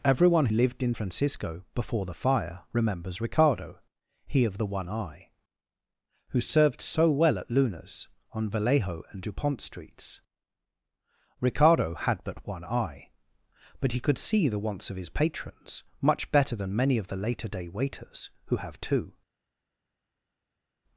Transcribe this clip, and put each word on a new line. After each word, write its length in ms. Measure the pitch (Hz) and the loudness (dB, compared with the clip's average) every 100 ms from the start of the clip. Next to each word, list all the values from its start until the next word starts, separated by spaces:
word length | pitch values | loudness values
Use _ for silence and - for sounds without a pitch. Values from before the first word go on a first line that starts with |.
Everyone 440 | - 135 175 170 127 | 2 4 6 6 4
lived 320 | 110 123 - | 4 2 2
in 100 | 123 | -2
Francisco 720 | 117 101 - 143 - 90 82 - - | -2 -4 0 0 0 -4 -8 -6 -4
before 280 | - 110 | -2 -2
the 140 | 90 80 | -2 -2
fire 460 | 131 131 85 87 - | 0 2 0 -8 -4
remembers 480 | 117 113 87 90 87 | 0 0 0 -4 -4
Ricardo, 580 | 113 - 160 90 78 - _ _ _ _ - | 0 4 4 4 -6 -14 _ _ _ _ -2
he 180 | 139 | 2
of 140 | 113 98 | 2 0
the 80 | 101 | -2
one 220 | 98 87 | -2 -4
eye, 420 | 110 92 71 - _ _ _ _ _ _ _ _ _ _ | -6 -6 -10 -20 _ _ _ _ _ _ _ _ _ _
who 100 | 127 | -2
served 420 | - 156 151 - | 2 4 4 4
so 300 | - - 165 | -2 4 4
well 260 | 143 160 98 | 4 2 2
at 120 | - | 0
Luna's, 580 | 123 131 85 80 - - _ _ | 2 2 -2 -10 -12 -12 _ _
on 180 | 110 110 | -4 -2
Vallejo 540 | 104 110 139 92 82 - | 0 2 2 0 -4 -8
and 100 | 95 | -10
Dupont 380 | 104 - 143 143 | -8 -4 -2 -2
streets. 600 | - - 78 - - - _ _ _ _ _ _ _ _ _ _ _ _ | -6 -8 -14 -10 -10 -10 _ _ _ _ _ _ _ _ _ _ _ _
Ricardo 540 | 123 - 156 160 85 | -2 4 6 6 2
had 300 | 85 - 104 | -2 -2 -2
but 220 | - - - | -4 -8 -8
one 180 | 90 | -8
eye 460 | 87 120 95 71 - _ _ _ _ _ - - | -4 -2 -2 -8 -20 _ _ _ _ _ -20 -4
but 120 | 131 | -2
he 80 | 123 | 0
could 180 | - 131 | 0 0
see 300 | - 214 147 | 2 2 2
the 120 | 104 | 0
wants 320 | 107 98 - | -4 -4 -6
of 40 | 95 | -8
his 140 | 87 | -6
patrons 720 | - 160 - 131 - - - - _ | 0 0 -2 -10 -14 -10 -10 -10 _
much 300 | 143 - - | 0 0 2
better 240 | 147 135 | 2 2
than 220 | 107 95 101 | -2 -2 0
many 220 | 135 120 | 2 0
of 100 | 95 | -2
the 80 | 95 | -4
later 320 | 107 120 107 | -2 -4 -6
day 200 | 95 87 | -6 -8
waiters 600 | 95 135 - - - - _ - | -4 -4 -6 -14 -14 -14 _ -2
who 120 | 120 | -2
have 220 | 87 - | -2 -8
two. 360 | - 139 80 _ _ _ _ _ _ _ _ _ _ _ _ _ _ _ _ _ _ | -2 -2 -2 _ _ _ _ _ _ _ _ _ _ _ _ _ _ _ _ _ _